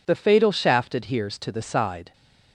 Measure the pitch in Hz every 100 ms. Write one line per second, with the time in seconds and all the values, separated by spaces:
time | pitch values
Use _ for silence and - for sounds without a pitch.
0 | - - 214 214 220 - 180 120 - 131
1 | 107 123 101 - - 110 - 139 104 87
2 | 90 _ _ _ _